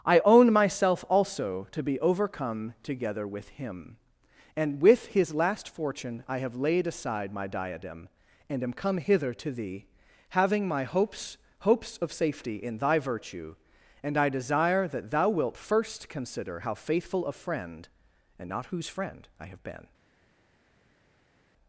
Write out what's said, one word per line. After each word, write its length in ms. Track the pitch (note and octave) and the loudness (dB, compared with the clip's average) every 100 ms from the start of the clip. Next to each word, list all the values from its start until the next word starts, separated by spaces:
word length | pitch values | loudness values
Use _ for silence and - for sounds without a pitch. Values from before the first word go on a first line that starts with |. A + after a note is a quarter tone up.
I 140 | - F3 | 6 6
own 260 | G3+ A#3 B3 | 10 10 10
myself 540 | G#3+ G3+ - F#3+ F3+ - | 8 4 4 2 2 2
also 580 | F#3+ F#3+ - G#2+ F#2 F#2+ | 2 2 -2 -2 -4 -6
to 120 | D#3+ | -4
be 160 | C#3+ C3+ | -2 2
overcome 720 | E3+ F3+ G3+ - B2+ A2 A2 - | 2 2 -2 -4 -4 -4 -8 -10
together 460 | - C3 A2+ G#2 G#2 | -8 -4 -4 -4 -6
with 220 | G2+ - | -8 -10
him; 480 | - B2+ F2+ - A2 _ _ _ _ - | -12 -10 -10 -14 -20 _ _ _ _ -10
and 260 | - D3+ C#3 | -4 -2 6
with 240 | F3+ A#3+ | 8 8
his 300 | - G3+ E3 | 4 0 0
last 340 | D3+ F3 G#3 - | 0 0 -2 -10
fortune 540 | - D3+ C3+ B2 A#2 | -6 -6 -6 -8 -10
I 120 | - C3 | -6 -4
have 180 | C3 | -4
laid 320 | B2 C#3+ F3 E3+ | -2 0 2 0
aside 460 | - B2+ G#2+ G2+ | -6 -6 -4 -4
my 160 | G2+ G2 | -6 -6
diadem, 580 | G2 F#2 E2+ F2+ E2 F2 _ _ _ _ | -4 -6 -8 -10 -12 -16 _ _ _ _
and 140 | C3+ | -4
am 80 | B2 | -4
come 280 | A#2+ G3 F#3+ | -4 -2 -2
hither 340 | D3 G3 C3+ | 2 2 2
to 180 | A#2 D#3 | -4 -6
thee, 360 | A#2+ G2+ G2 - _ _ _ _ | -6 -6 -8 -14 _ _ _ _
having 400 | F#3 F#3 G#3 G3 | 0 2 2 0
my 160 | D3 | -2
hopes 520 | C3 F3+ G#3+ - - - _ _ | -2 0 0 -4 -12 -14 _ _
hopes 340 | G3 A#3 - - | 2 2 0 -8
of 160 | E3 | -8
safety 420 | - D#3+ C#3 B2 G#2 | 0 -2 -2 -8 -6
in 140 | A#2+ A2 | -6 -2
thy 220 | C#3 D#3+ | 2 2
virtue; 580 | C3 A2+ - F2+ D#2 D#2+ _ _ _ _ | 0 -6 -6 -12 -12 -14 _ _ _ _
and 160 | C#3+ D3 | -4 0
I 120 | C#3+ | 0
desire 580 | C3 A#2+ D3 E3+ F#3+ F#3 | 0 -2 0 2 0 -2
that 240 | C3 G2+ | -6 -2
thou 180 | D3+ F#3+ | 0 2
wilt 280 | F#3 B2+ - | 2 -2 -4
first 500 | - G#3+ A3 - - | 0 0 0 -10 -10
consider 540 | C#3+ B2 - F#2+ E2+ | -10 -8 -8 -8 -6
how 160 | A#2 | -6
faithful 500 | G#2+ - E3 - F#3+ | -6 -2 -2 0 -4
a 80 | D#3 | -4
friend, 560 | - - D3 E2+ E2 E2+ _ _ _ _ - | -6 -6 -6 -6 -12 -16 _ _ _ _ -14
and 140 | F2+ | -8
not 160 | G2+ B2+ | -8 -6
whose 240 | F3 D#3 | -8 -8
friend, 400 | - F#3+ C#3 - _ | -8 -8 -10 -20 _
I 60 | F2 | -16
have 180 | F#2+ | -14
been." 240 | - - - _ _ _ _ _ _ _ _ _ _ _ _ _ _ _ _ _ | -14 -16 -20 _ _ _ _ _ _ _ _ _ _ _ _ _ _ _ _ _